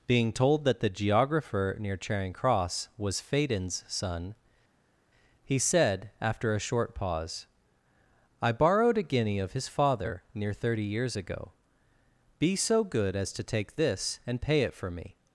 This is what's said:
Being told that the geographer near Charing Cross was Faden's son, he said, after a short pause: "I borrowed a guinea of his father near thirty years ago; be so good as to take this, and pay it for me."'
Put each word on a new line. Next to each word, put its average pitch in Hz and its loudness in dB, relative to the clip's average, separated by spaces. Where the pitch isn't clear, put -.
Being 117 4
told 143 2
that 127 2
the 110 0
geographer 104 2
near 98 -4
Charing 95 -4
Cross 98 0
was 101 -4
Faden's 113 -2
son, 90 -6
he 135 0
said, 104 2
after 110 0
a 104 -2
short 117 0
pause: 82 -4
"I 117 2
borrowed 202 4
a 175 0
guinea 110 0
of 95 -2
his 131 -6
father 123 0
near 104 -2
thirty 110 -2
years 110 -4
ago; - -8
be 180 2
so 226 2
good 104 0
as 98 -2
to 104 -8
take - -4
this, 139 -2
and 123 -4
pay 147 2
it 101 0
for 92 -8
me."' 87 -12